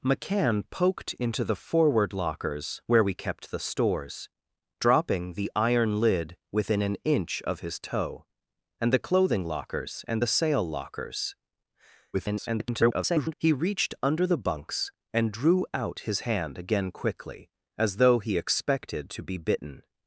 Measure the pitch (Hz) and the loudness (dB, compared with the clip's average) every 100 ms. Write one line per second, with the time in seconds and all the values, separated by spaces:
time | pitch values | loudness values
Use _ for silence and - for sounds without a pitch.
0 | 127 135 - 202 139 104 - - 180 190 | 0 -2 -2 0 2 0 -4 0 0 0
1 | - - 120 113 107 104 - 165 160 113 | -10 -4 -4 -2 -2 -2 0 4 4 4
2 | 101 98 85 78 80 73 - - - 117 | 2 0 -2 -2 -4 -4 -8 -10 4 4
3 | 101 92 101 - - 87 - - 113 85 | 4 0 -4 -4 -6 -6 -4 0 2 0
4 | 71 - - _ _ _ _ _ 120 131 | -4 -12 -14 _ _ _ _ _ 4 4
5 | 170 92 90 90 98 107 113 120 113 104 | 4 -2 -2 -4 -4 0 2 2 2 2
6 | 113 92 80 85 _ 104 - 104 101 101 | 2 2 -2 -10 _ -2 2 0 2 0
7 | 151 131 85 - - 90 85 - - 113 | 0 0 0 -4 -4 -4 -6 -8 -6 -2
8 | 82 64 _ _ _ _ _ _ 117 123 | -2 -6 _ _ _ _ _ _ 2 2
9 | - 185 185 107 85 76 67 76 65 - | 4 2 4 2 0 -4 -4 -6 -6 -10
10 | - 113 117 - 160 135 87 73 69 - | -4 0 0 0 0 0 0 -4 -6 -10
11 | 58 - - - _ _ _ _ _ _ | -8 -8 -10 -12 _ _ _ _ _ _
12 | _ 95 104 104 - 113 - 117 117 92 | _ -4 -2 -4 -2 -4 -2 2 2 2
13 | 87 165 131 - 165 135 180 202 - - | 0 0 0 0 2 2 0 -2 -4 0
14 | 135 156 180 160 95 78 76 - - _ | 0 0 0 0 0 -4 -6 -8 -8 _
15 | _ 113 113 107 143 185 - 139 104 - | _ 0 0 2 2 4 0 -2 -4 -4
16 | - 98 120 104 78 67 92 104 95 - | -4 -4 0 -2 -2 -6 0 0 0 -2
17 | 117 - 76 60 - _ _ - 110 95 | -4 -4 -12 -14 -18 _ _ -2 -2 4
18 | 127 120 107 90 - - - 139 - 76 | 6 6 2 -2 0 -2 0 -2 -2 -8
19 | 73 - 85 92 80 - 73 67 _ _ | -6 -10 -6 -4 -2 -2 -4 -12 _ _